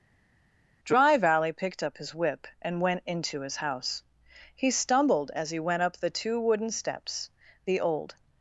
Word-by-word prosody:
Dry 280 +5 +7
Valley 160 - +4
picked 180 0 -5
up 150 - -5
his 145 -2 -9
whip 165 +2 -3
and 175 +1 -4
went 180 0 +1
into 165 -4 -4
his 135 0 -6
house. 125 - -3 0.5
He 265 -1 +2
stumbled 255 - +3
as 160 0 -4
he 165 - -3
went 175 +2 +1
up 180 0 -2
the 175 - -1
two 230 +5 -2
wooden 225 0 +1
steps. - - -4 0.4
The 190 0 +1
old 155 - -2
175 Hz, 165 wpm, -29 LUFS, 155-220 Hz, 0.5 s, Dry